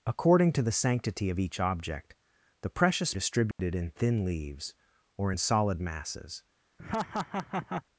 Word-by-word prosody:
According 170 Hz, +7 st, +6 dB
to 140 Hz, -, +2 dB
the 115 Hz, -, +1 dB
sanctity 110 Hz, -4 st, +1 dB
of 90 Hz, -, -3 dB
each 95 Hz, 0 st, -3 dB
object, 85 Hz, -5 st, -3 dB, 0.5 s
the -, -, -5 dB
precious 175 Hz, -, +3 dB
distributed 95 Hz, -2 st, 0 dB
in 85 Hz, -2 st, -4 dB
thin 115 Hz, +3 st, +1 dB
leaves 75 Hz, -5 st, -6 dB, 0.4 s
or 100 Hz, 0 st, -1 dB
in 95 Hz, -, -1 dB
solid 100 Hz, -1 st, +2 dB
masses. 80 Hz, -4 st, -7 dB
95 Hz, 130 wpm, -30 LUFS, 85-120 Hz, 0.5 s, According